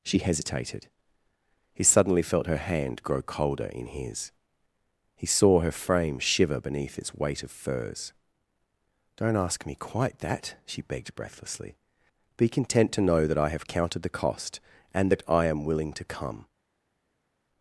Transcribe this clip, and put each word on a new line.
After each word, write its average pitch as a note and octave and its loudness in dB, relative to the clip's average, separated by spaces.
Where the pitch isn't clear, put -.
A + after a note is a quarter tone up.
She - 2
hesitated. D2+ -4
He - -4
suddenly F#2+ 8
felt E2+ 0
her E2 2
hand C#2+ -4
grow C#2 -2
colder C#2 -2
in A#1+ -10
his. A#1+ -10
He - -8
saw F#2+ 8
her E2 2
frame E2 0
shiver D2 2
beneath C#2+ -6
its - -10
weight C#2+ -4
of - -16
furs. A#1 -8
"Don't A2 0
ask F#2 -2
me D2+ -6
quite - -4
that," - -6
she - -10
begged - -10
breathlessly. - -12
"Be A2+ 4
content A#2 2
to G#2 0
know E2 4
that D2+ 0
I D2+ 2
have D#2 -6
counted E2+ -2
the - -8
cost, - -4
and F#2+ 4
that E2+ 4
I E2 4
am D2+ -2
willing D#2 -2
to - -10
come." A1 -10